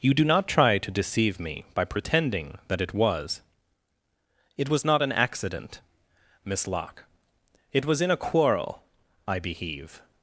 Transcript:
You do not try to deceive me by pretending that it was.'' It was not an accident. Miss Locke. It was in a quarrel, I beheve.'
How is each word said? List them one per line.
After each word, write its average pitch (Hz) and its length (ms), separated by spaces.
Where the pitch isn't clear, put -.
You 135 120
do 151 120
not 170 220
try 113 320
to - 120
deceive 101 480
me 76 260
by 90 100
pretending 104 720
that 92 140
it 90 120
was.'' 98 480
It 139 120
was 147 160
not 147 180
an 135 120
accident. - 680
Miss 98 220
Locke. 90 380
It 135 120
was 151 160
in 180 80
a 180 80
quarrel, 117 680
I 95 120
beheve.' 82 640